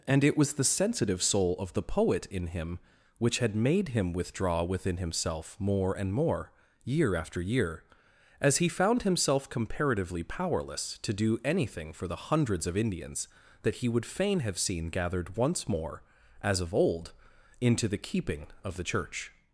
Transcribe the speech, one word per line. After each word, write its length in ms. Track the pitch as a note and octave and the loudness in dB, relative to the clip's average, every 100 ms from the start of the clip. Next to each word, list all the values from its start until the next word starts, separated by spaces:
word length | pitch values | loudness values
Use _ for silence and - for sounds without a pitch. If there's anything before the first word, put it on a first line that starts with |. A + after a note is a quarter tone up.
| - | 4
And 160 | C#3 | 4
it 140 | C#3+ D3+ | 6 4
was 160 | C#3+ | 2
the 100 | - | 2
sensitive 580 | B2+ - G3+ A3+ G2+ F#2 | 0 2 0 2 0 2
soul 340 | - G#2 F2+ F2+ | 2 4 2 0
of 140 | F#2+ | -2
the 100 | - | -4
poet 420 | - - A3 F#2 - | -2 2 2 2 -2
in 200 | F#2 E2+ | -6 -4
him 320 | E2+ E2 F2 - _ _ _ | -6 -6 -8 -12 _ _ _
which 220 | A#2 - | 0 2
had 160 | A#2+ | 0
made 340 | G#2+ A#2+ F#3 F#3+ | 2 2 2 0
him 240 | A2+ F2+ | 0 0
withdraw 500 | F2 F2 - F#2 E2+ | 0 -4 -2 0 2
within 340 | F2 F#2 G2 F2 | 0 -2 -2 -2
himself 640 | F2 - F2+ D#2+ - - | -2 -2 -2 -4 -8 -4
more 360 | G2 G2 F#2+ | 0 2 2
and 160 | F#2 G2 | 0 -2
more, 400 | G#2 D#3+ E2+ - _ _ _ | 0 0 0 -6 _ _ _
year 300 | - D3 C3+ | -4 2 2
after 260 | E2+ D#2+ F#2 | 2 -2 -6
year, 440 | F2+ B2+ F2 D#2+ _ - _ _ _ - | 0 2 0 -4 _ -20 _ _ _ 0
as 180 | C#3+ - | 2 4
he 100 | F3 | 0
found 360 | - F#3+ A#3+ | 2 2 4
himself 440 | G3 F3 - C#3 - | 2 2 4 2 0
comparatively 760 | B2+ A2 - D3 G#2 F2 F2 | -4 -2 0 2 2 0 -4
powerless 760 | E2 - F3+ G#2+ C#2 C#2+ - - | -6 -4 -2 -2 -2 -8 -8 -6
to 160 | - | -4
do 260 | G2+ A2 A2+ | 0 2 2
anything 480 | C#3 F#3 A#2+ - D#2 | 0 0 -2 -6 -12
for 140 | - F2+ | -8 -6
the 240 | E2+ - | -6 0
hundreds 340 | D#3 B2+ F2+ | 2 4 0
of 100 | F2+ | 0
Indians 520 | F2+ A2+ E2+ C2+ C#2+ - - - - | 0 0 -2 -8 -8 -10 -14 -20 -2
that 140 | A#2 | -2
he 140 | - A#2+ | 0 0
would 180 | A#2 - | 0 -2
fain 320 | - G3+ F#3+ | -2 0 2
have 180 | A2+ F2 | 0 -2
seen 320 | - E2+ E2 | -2 0 -2
gathered 480 | F#2 F2 F2+ F2 G2+ | -2 -2 -2 -4 0
once 320 | C3+ F3+ - | 0 0 -2
more, 320 | F2 D#2+ D2 - _ - - | -2 -4 -10 -18 _ -20 -6
as 180 | G2+ F#2+ | 0 0
of 140 | E2+ | 0
old, 400 | G#2+ E3+ E2 E2+ - - - - - | 2 2 0 -8 -18 -20 -20 -20 0
into 280 | B2 A2+ G#2+ | 2 2 2
the 120 | G2 | -2
keeping 480 | - F#3+ - D2+ D2 - | -2 -4 -2 -6 -8 -10
of 120 | G2+ | -8
the 80 | F#2 | -6
Church. 520 | E2+ G2+ E2 - - _ _ | -4 -4 -4 -10 -12 _ _